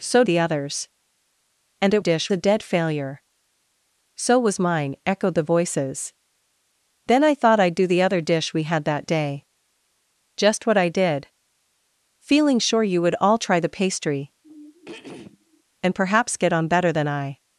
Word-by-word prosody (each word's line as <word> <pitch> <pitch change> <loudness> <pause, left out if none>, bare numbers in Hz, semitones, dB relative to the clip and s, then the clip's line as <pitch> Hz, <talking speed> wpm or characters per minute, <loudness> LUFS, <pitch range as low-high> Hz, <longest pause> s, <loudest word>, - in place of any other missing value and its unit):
"So 245 0 +4
the 170 -6 +1
others. 150 -4 -3 0.9
"And 200 +1 +2
it 210 - +3
dish 170 -2 -1
a 195 -1 -1
dead 215 +2 +3
failure." 150 -6 -3 0.9
"So 245 0 +2
was 210 -6 0
mine," 160 -6 -1
echoed 190 -1 -1
the 170 - +1
voices. 170 -4 -2 1.0
"Then 255 +6 +5
I 300 -1 +5
thought 225 -5 +4
I'd 180 -3 +3
do 185 0 +1
the 180 0 +2
other 185 -1 +2
dish 165 0 -1
we 160 - -1
had 155 -1 -3
that 150 -3 -3
day" 145 -4 -3 0.9
"Just 215 +2 +1
what 220 -2 +3
I 180 -3 +4
did." 165 -5 -1 0.9
"Feeling 285 -5 +3
sure 225 +2 +2
you 180 -4 0
would 170 -1 +1
all 210 +4 +4
try 185 -6 +1
the 170 0 -2
pastry, 155 -7 -4 1.5
and 180 0 +1
perhaps 215 +6 +1
get 175 -1 +1
on 160 -1 0
better 175 0 +2
than 155 -2 -2
I" 140 -2 -6
175 Hz, 155 wpm, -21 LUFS, 155-200 Hz, 1.5 s, Then